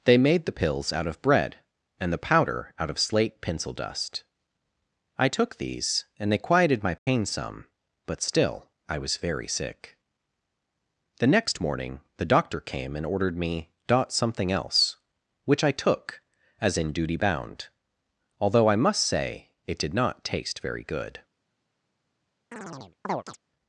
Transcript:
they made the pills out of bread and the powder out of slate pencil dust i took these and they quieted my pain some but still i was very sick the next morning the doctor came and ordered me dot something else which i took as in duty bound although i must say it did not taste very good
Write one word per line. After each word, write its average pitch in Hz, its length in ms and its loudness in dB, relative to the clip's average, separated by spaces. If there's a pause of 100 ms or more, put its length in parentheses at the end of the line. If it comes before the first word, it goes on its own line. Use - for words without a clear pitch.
they 123 140 8
made 151 280 4
the - 60 -2
pills 71 400 -2
out 82 140 -2
of 82 160 -6
bread 107 360 2 (420)
and 90 120 0
the 82 160 -4
powder 64 520 0
out 80 100 -2
of 80 100 -6
slate 107 420 0
pencil 78 320 -4
dust - 500 -8 (920)
i 131 100 2
took 226 320 -2
these - 480 -6 (120)
and 104 140 0
they 104 60 4
quieted 165 440 4
my 95 120 0
pain 120 320 -2
some 55 400 -8 (400)
but 85 160 -6
still 78 460 0 (200)
i 80 100 -4
was 69 200 -4
very 76 300 -4
sick - 500 -8 (1200)
the 117 100 4
next 202 320 2
morning 67 400 -4 (160)
the 80 160 -2
doctor - 300 2
came 67 340 -6
and 76 100 -4
ordered 92 320 0
me 85 340 -4 (160)
dot 123 260 2
something 107 380 0
else - 440 0 (480)
which 139 200 2
i 147 80 4
took - 500 -2 (400)
as 95 160 2
in 78 160 0
duty 82 240 -2
bound 67 500 -2 (720)
although 107 300 4
i 104 80 4
must 185 280 2
say 69 440 -4 (180)
it 82 120 -6
did 80 140 -2
not 117 300 -2
taste - 380 -6
very 58 220 -6
good 60 360 -8 (2500)